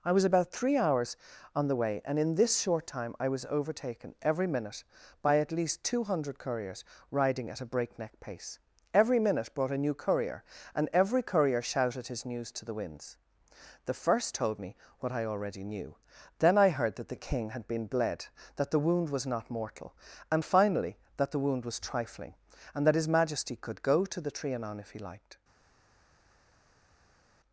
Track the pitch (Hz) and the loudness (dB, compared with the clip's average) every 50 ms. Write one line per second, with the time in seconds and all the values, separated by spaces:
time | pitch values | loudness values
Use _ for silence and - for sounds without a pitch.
0 | _ 175 180 196 190 185 185 180 180 - - - 247 262 285 269 202 160 139 123 | _ 4 4 4 6 6 6 4 4 2 -4 -2 0 2 4 4 4 4 4 4
1 | 120 - - _ - - - - - - _ 147 147 139 139 120 117 110 104 104 | 2 0 -6 _ -18 -20 -20 -20 -20 -4 _ 0 2 2 2 2 2 0 0 -2
2 | - - 143 151 156 160 165 165 233 233 - - - 190 175 160 - - - 131 | -2 -2 0 2 2 2 4 4 4 4 4 0 2 0 0 0 -2 -6 -6 -6
3 | 117 117 - - 127 135 135 127 131 - 147 151 143 156 147 - - 127 117 _ | -6 -6 -4 -2 -2 -2 -2 -2 -4 -2 -2 -2 -2 -2 -6 -6 -8 -8 -8 _
4 | - - - _ - 151 156 165 185 185 151 123 110 104 - - - _ _ - | -12 -16 -16 _ 0 0 0 2 0 0 0 -2 -2 -4 -10 -14 -16 _ _ -20
5 | - - - _ - 147 147 151 151 151 160 165 170 151 - - - - - 240 | -20 -20 -20 _ 2 4 4 4 2 0 -2 -2 -2 -2 -4 -6 -4 -2 -2 -2
6 | 226 196 196 165 147 143 131 _ - 139 120 113 104 95 92 - - - - - | 0 0 -2 -2 -2 -4 -8 _ -4 -4 -2 -2 -4 -6 -8 -10 -16 -20 -20 -20
7 | - _ - 139 135 135 127 127 120 92 101 - 131 117 - 127 120 - - - | -16 _ 0 2 2 2 2 0 -4 -6 -8 -8 -10 -2 -2 -2 -2 -2 -6 -12
8 | 110 107 - _ - 113 92 - - - - _ _ _ _ _ _ _ - 196 | -12 -12 -12 _ -12 -12 -12 -12 -12 -14 -16 _ _ _ _ _ _ _ 4 4
9 | 220 233 254 233 214 208 175 127 110 - _ 143 135 131 139 139 143 147 143 - | 4 6 4 2 4 2 2 0 -2 -4 _ -2 -2 0 0 0 0 -2 -2 -2
10 | - - 180 139 117 82 62 - _ _ - - - - - - 156 - - 180 | 0 0 2 2 0 -2 -6 -10 _ _ -20 -20 -20 -6 -2 -2 -2 2 4 2
11 | 196 196 240 254 - - - 170 147 139 123 120 120 - - 143 127 123 117 131 | 2 4 2 0 0 2 2 4 4 4 2 0 -2 -2 0 2 2 2 0 -4
12 | 120 - 127 113 - 123 120 120 117 - _ - 110 113 107 110 98 82 78 73 | -8 -8 -10 -8 -6 -6 -6 -6 -6 -8 _ -10 -8 -6 -6 -6 -6 -8 -8 -12
13 | - - - _ _ _ _ _ _ _ - - - - - _ _ - 127 - | -16 -18 -20 _ _ _ _ _ _ _ -20 -20 -20 -20 -20 _ _ -6 -6 -2
14 | - 165 196 240 - - - - 127 110 107 - 101 92 104 _ - - _ _ | 2 2 2 2 0 -6 -4 -2 -2 -2 -2 -4 -8 -12 -12 _ -20 -20 _ _
15 | - 120 127 120 113 110 107 101 104 101 95 95 95 104 107 101 71 73 76 _ | -6 -4 -4 -2 -2 -2 -4 -4 -4 -6 -6 -8 -8 -8 -6 -8 -8 -10 -12 _
16 | _ _ - - - - _ _ - 170 196 202 202 190 151 131 127 110 104 - | _ _ -20 -20 -20 -20 _ _ 4 4 6 6 6 4 4 2 -2 -2 -2 -4
17 | 113 - 127 - - - 147 127 110 107 110 123 107 - 117 117 113 101 131 127 | -10 -10 -10 -12 -4 -4 -2 -2 -2 -4 -6 -10 -6 -4 -4 -4 -4 -2 0 0
18 | 117 104 90 - - - _ - - - - - 143 - - 151 147 165 175 175 | 0 0 -2 -4 -10 -18 _ -20 -20 -18 -4 -4 -2 0 0 2 2 2 2 2
19 | 170 151 139 131 127 139 123 113 113 - 123 113 110 107 - - - - _ _ | 0 0 -2 -4 -2 -2 -2 -4 -4 -4 -4 -4 -4 -6 -8 -12 -14 -14 _ _
20 | - - - - - _ 160 160 156 - - 185 202 214 185 127 90 87 104 - | -20 -20 -20 -20 -4 _ 0 0 0 4 6 6 6 6 4 0 0 -2 -6 -10
21 | _ _ _ - 139 - - 143 135 143 135 127 117 120 - - - - - 123 | _ _ _ -2 -2 0 0 -2 0 0 -2 -2 -4 -6 -8 -8 -8 -4 -4 -4
22 | 117 - - - 73 - - _ _ _ - - - - - 147 147 156 147 165 | -4 -4 -10 -14 -14 -14 -14 _ _ _ -20 -20 -20 -10 -4 4 4 4 4 4
23 | 156 160 160 165 165 151 151 - - - 123 - - - 104 - - 135 143 170 | 2 4 4 4 4 2 0 -6 -6 -8 -8 -8 -6 -8 -8 -2 2 4 4 4
24 | 196 185 - 180 147 147 - - - 143 127 117 113 107 104 104 98 - - - | 4 0 -4 -6 -6 -6 -8 -4 -6 -4 -4 -4 -6 -6 -8 -10 -10 -12 -14 -12
25 | 101 90 92 98 _ _ - _ _ _ _ _ _ _ _ _ _ _ _ _ | -10 -10 -12 -14 _ _ -20 _ _ _ _ _ _ _ _ _ _ _ _ _
26 | _ _ _ _ _ _ _ _ _ _ _ _ _ _ _ _ _ _ _ _ | _ _ _ _ _ _ _ _ _ _ _ _ _ _ _ _ _ _ _ _
27 | _ _ _ _ _ _ _ _ _ _ | _ _ _ _ _ _ _ _ _ _